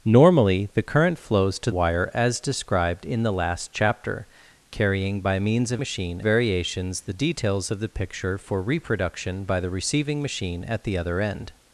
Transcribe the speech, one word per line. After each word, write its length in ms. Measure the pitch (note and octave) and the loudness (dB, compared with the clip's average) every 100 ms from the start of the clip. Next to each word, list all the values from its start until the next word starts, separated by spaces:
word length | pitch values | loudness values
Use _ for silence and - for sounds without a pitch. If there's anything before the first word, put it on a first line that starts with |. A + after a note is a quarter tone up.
Normally 600 | A2+ A#2 E3+ F3 G2+ F#2+ G2+ | 8 10 10 8 6 4 0
the 80 | - | -2
current 380 | - C#3+ E3+ E3 | 0 2 2 0
flows 400 | - G#2 G2 - | 0 2 2 0
to 100 | - | -2
wire 420 | F2+ E2+ E2+ F#2 | 0 2 2 -2
as 280 | - A#2+ A#2 | 0 0 0
described 640 | - C3 - F#2+ F2 F2 | -4 -6 -2 0 0 -2
in 180 | - A#2 | -4 -2
the 80 | A2+ | 0
last 420 | F#2+ E2+ F2 - | 0 -2 -2 -8
chapter, 540 | - G#2+ - G#2+ - - - - _ _ | -2 0 0 -6 -8 -12 -20 -20 _ _
carrying 480 | - G#2 G2 G2 G2+ | -2 0 2 -2 -2
by 180 | G2 F#2+ | 0 0
means 320 | G#2 A2+ A#2+ | 0 0 0
of 100 | B2 | -4
machine 440 | B2+ - F2+ F2 | -6 -6 -6 -2
variations 840 | G#2+ A2 A#2 F#2 E2+ - F#2 F#2 | 2 2 2 0 -2 -4 -6 -6
the 120 | - | -8
details 560 | F#2+ D3+ E3 G#2+ G2 - | -2 -2 0 -2 -2 -2
of 100 | G2 | -4
the 100 | A2+ | -6
picture 500 | - F#2+ - F#2 G2 | -6 -6 -4 -4 -4
for 220 | - G2 | -4 -4
reproduction 800 | F#2+ D#3 - G#2 F2 - - F#2 | -2 -4 -2 -2 -2 -4 -8 -6
by 160 | G2 F#2 | -2 -2
the 100 | F2+ | -2
receiving 500 | F#2 - D3 D3 D3 | -4 -2 -2 -2 -4
machine 440 | C#3+ - F#2 F2 F2+ | -6 -6 -6 -6 -6
at 180 | A2+ | -6
the 140 | - F#2 | -4 -4
other 220 | E2+ F2 | -2 -2
end. 320 | G#2 - G#2 - _ | -2 -6 -12 -18 _